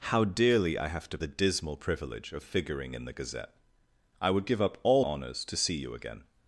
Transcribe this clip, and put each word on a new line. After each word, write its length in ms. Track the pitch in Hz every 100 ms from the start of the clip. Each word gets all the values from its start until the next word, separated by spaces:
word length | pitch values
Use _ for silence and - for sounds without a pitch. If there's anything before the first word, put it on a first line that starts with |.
How 200 | - 117
dearly 520 | 107 90 120 117 87 62
I 100 | 76
have 220 | 82 -
to 60 | -
the 80 | 78
dismal 500 | - 98 87 80 73
privilege 560 | - 80 69 55 -
of 120 | 73
figuring 500 | - 95 78 71 65
in 120 | 62 62
the 60 |
Gazette. 420 | 60 65 60 - _ _ _ _ _ _ _
I 80 | 92
would 160 | 98 98
give 160 | 113
up 160 | 98 -
all 200 | - 135
honours 440 | - 73 62 64 -
to 100 | -
see 180 | -
you 200 | 80 65
again. 280 | 60 57 55 - _